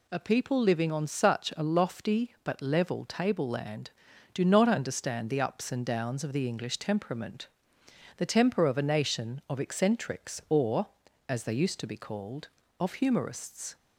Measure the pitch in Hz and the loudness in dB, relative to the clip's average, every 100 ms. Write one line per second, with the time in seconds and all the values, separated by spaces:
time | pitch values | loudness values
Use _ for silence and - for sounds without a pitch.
0 | _ 175 - 233 - 269 220 165 165 156 | _ -8 2 2 4 4 4 4 2 0
1 | 151 - 208 - - - 156 170 180 - | -4 4 4 4 -4 -4 2 2 2 0
2 | - 214 240 _ - - 135 156 175 117 | 0 0 -2 _ -8 -6 0 0 0 -4
3 | 120 - 185 185 131 117 113 110 131 _ | -6 -4 -2 -2 -2 -4 -6 -12 -14 _
4 | _ - _ - 180 208 233 175 135 - | _ -20 _ 0 6 6 6 2 -2 -4
5 | 139 117 113 135 127 - - 123 123 113 | -4 -4 -2 0 -2 -4 -6 -4 -2 -2
6 | 117 135 147 139 123 113 120 - - 208 | -4 -6 -4 -4 -4 -4 -6 -6 -2 -2
7 | - 120 107 - - _ _ _ - - | -2 -8 -8 -12 -20 _ _ _ -20 -20
8 | - - 175 220 247 214 156 127 143 151 | -20 -8 0 4 4 4 2 2 2 2
9 | 135 - 113 131 - 135 - - 190 233 | 0 -4 -6 -10 -8 -6 -6 0 2 2
10 | - 87 - - _ 156 117 135 208 _ | -4 -10 -10 -14 _ 2 4 0 -4 _
11 | _ _ - 120 117 117 147 - 113 107 | _ _ -6 -6 -2 0 -2 -2 -8 -10
12 | - 107 98 135 - _ _ _ 180 - | -8 -10 -8 -12 -14 _ _ _ -6 -2
13 | 269 214 117 127 - - - - _ | 0 0 -2 -8 -14 -14 -16 -16 _